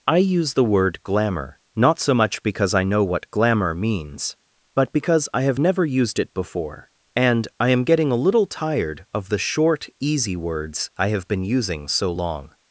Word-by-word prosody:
I 165 - +5
use 175 -6 +2
the 130 - +4
word 95 -6 +2
glamour, 95 -8 -2 0.2
not 130 +9 +4
so 140 - +2
much 110 -4 +2
because 100 -3 0
I 95 -1 +4
know 105 +2 +2
what 90 -2 -3
glamour 105 -6 +2
means, 85 -7 -4 0.4
but 135 -1 +1
because 155 0 +1
I 125 - 0
have 135 -1 +1
never 180 +4 +2
used 130 -6 0
it - - -2
before, 90 -5 -7 0.3
and 120 -2 +3
I 120 +2 +3
am 125 0 +4
getting 160 0 +3
a - - +2
little 195 - +3
tired 145 - -4
of 100 -2 -4
the 105 - -1
short, 155 +6 +1
easy 135 -10 -1
words 80 -2 -4
I 95 - +1
have 100 -3 -3
been 100 -3 -2
using 95 - -2
so 90 +4 +1
long. 85 -4 -6
110 Hz, 190 wpm, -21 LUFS, 90-135 Hz, 0.4 s, I